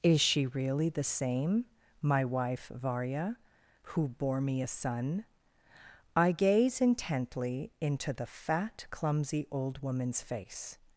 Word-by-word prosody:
Is 165 -3 +8
she 140 -1 +6
really 135 +4 0
the 150 -2 -2
same, 140 - +1 0.4
my 140 -3 +4
wife 125 0 -2
Varya, 130 - -3 0.4
who 160 -5 -1
bore 135 +1 -1
me 135 -1 0
a 130 - -2
son? 130 - -2 0.9
I 170 +2 +7
gaze 210 +8 +5
intently 130 - 0
into 145 -2 -1
the 120 -1 -6
fat, 165 - -3
clumsy 150 -1 -1
old 135 0 -4
woman's 130 -2 -1
face. - - -8
140 Hz, 125 wpm, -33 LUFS, 130-160 Hz, 0.9 s, Is